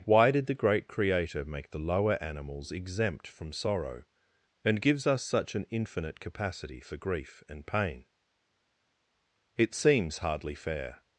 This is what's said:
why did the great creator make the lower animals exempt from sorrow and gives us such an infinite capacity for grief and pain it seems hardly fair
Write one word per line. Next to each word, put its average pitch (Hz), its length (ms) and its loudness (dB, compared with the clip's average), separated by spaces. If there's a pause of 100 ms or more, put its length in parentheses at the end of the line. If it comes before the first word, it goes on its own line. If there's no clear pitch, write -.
why 110 260 8
did 139 160 0
the 139 60 0
great 107 340 2
creator 87 580 0
make 71 260 -8
the 80 80 -6
lower 92 420 2
animals 71 500 -8
exempt 92 560 -4
from 80 260 -12
sorrow 71 500 -4 (600)
and 107 180 2
gives 143 260 2
us 135 160 2
such - 320 -2
an 101 140 -2
infinite 101 500 -4
capacity 90 600 -8
for - 180 -12
grief 87 520 -6
and 76 180 -12
pain 85 400 -2 (1500)
it 117 180 2
seems 117 440 2
hardly 78 360 -4
fair 69 480 -8 (160)